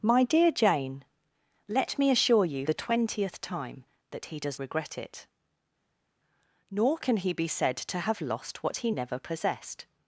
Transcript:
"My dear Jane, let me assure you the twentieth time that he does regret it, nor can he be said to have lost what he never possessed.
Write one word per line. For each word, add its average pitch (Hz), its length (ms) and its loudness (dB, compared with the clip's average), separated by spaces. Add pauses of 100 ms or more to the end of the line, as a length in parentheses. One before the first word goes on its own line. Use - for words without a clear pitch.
"My 240 200 6
dear 320 280 6
Jane, 139 540 2 (600)
let 220 320 -2
me 277 100 4
assure 233 360 6
you 139 200 -2
the 156 80 2
twentieth 226 640 -2
time 127 460 -8 (240)
that - 160 -10
he 156 140 -8
does 143 200 -4
regret 147 400 -6
it, - 300 -12 (1400)
nor 226 300 2
can 233 180 2
he 180 160 0
be 165 140 0
said 135 300 0
to - 240 -6
have 220 200 -2
lost 123 420 -6
what - 140 -2
he 233 140 -2
never 131 320 -2
possessed. - 680 -4 (220)